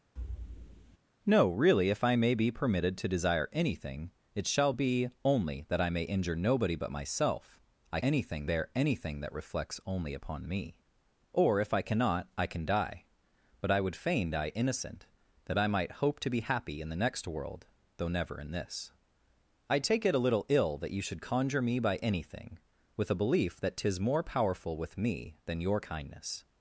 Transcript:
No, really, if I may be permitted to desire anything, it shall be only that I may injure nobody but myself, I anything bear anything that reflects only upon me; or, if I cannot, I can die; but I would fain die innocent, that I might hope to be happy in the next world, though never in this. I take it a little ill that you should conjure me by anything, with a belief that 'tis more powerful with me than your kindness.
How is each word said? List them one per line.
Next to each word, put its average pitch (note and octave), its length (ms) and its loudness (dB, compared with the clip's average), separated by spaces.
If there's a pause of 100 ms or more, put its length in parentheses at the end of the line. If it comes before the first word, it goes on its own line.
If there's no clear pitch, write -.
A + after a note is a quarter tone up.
(1200)
No, G#2+ 240 6
really, G2 420 6
if - 120 0
I A#2+ 120 4
may A#2+ 180 4
be A2+ 180 2
permitted F#2 460 2
to G#2 120 -4
desire E2+ 440 2
anything, E2 580 -4 (240)
it G2+ 120 -4
shall C#3+ 260 2
be B2 380 0 (160)
only D#2 420 2
that F2+ 140 0
I F2 80 2
may E2+ 140 0
injure F2 320 0
nobody G2 400 2
but - 160 -6
myself, D2 720 -4 (300)
I E2 100 -2
anything G#2+ 460 -2
bear D#2+ 300 0
anything A#2 460 -2
that - 120 -8
reflects - 540 -6
only F2+ 260 -4
upon D2 360 -8
me; F#2 320 -6 (520)
or, A#2 280 4
if - 120 0
I G2 100 2
cannot, G#2+ 440 0 (100)
I F2+ 100 0
can E2 180 -6
die; G2 400 -2 (560)
but F#2+ 100 -2
I G2 100 4
would F#2 140 0
fain A#2 360 0
die D#2 260 -2
innocent, B2 480 -4 (400)
that F#2+ 140 0
I G#2 100 2
might F#2+ 340 0
hope C#3+ 180 0
to C3 100 -2
be A#2+ 100 0
happy G#2 400 -4
in D#2 80 -6
the E2 120 -4
next - 280 -2
world, C#2+ 380 -8 (300)
though E2+ 120 -2
never E2+ 320 -4
in D2 100 -10
this. - 400 -8 (800)
I C#3+ 80 4
take A3 260 0
it E3+ 120 4
a B2 80 4
little A#2 240 4
ill F#2+ 300 4
that D#2 120 -6
you G2 100 -2
should F2+ 200 -6
conjure C3 420 0
me A#2+ 160 0
by G#2+ 200 2
anything, - 600 -4 (380)
with G#2 120 -2
a F#2+ 120 0
belief A#2 400 0
that - 160 -2
'tis F#2 240 -2
more C3+ 240 0
powerful F#2 520 0
with D#2+ 220 -6
me G2 460 -4
than E2+ 160 -4
your G2 180 0
kindness. - 680 -10 (160)